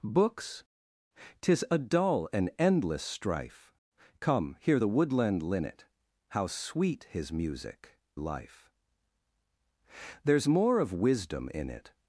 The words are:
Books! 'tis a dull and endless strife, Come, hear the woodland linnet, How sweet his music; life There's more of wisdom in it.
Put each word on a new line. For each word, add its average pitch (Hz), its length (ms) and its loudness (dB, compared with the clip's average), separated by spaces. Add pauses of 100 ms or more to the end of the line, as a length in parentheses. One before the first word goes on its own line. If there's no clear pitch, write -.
Books! 160 600 0 (760)
'tis - 280 2
a 170 80 2
dull 147 560 0
and 92 240 2
endless 135 460 2
strife, - 720 -6 (460)
Come, 90 400 0
hear 151 200 2
the 110 120 2
woodland 117 540 2
linnet, 85 420 -4 (440)
How 101 180 -2
sweet - 640 -4
his 80 220 -6
music; 76 680 -8 (160)
life 71 560 -10 (1500)
There's 143 220 4
more 202 320 4
of 123 140 0
wisdom 90 600 0
in 71 160 -6
it. 58 220 -14 (160)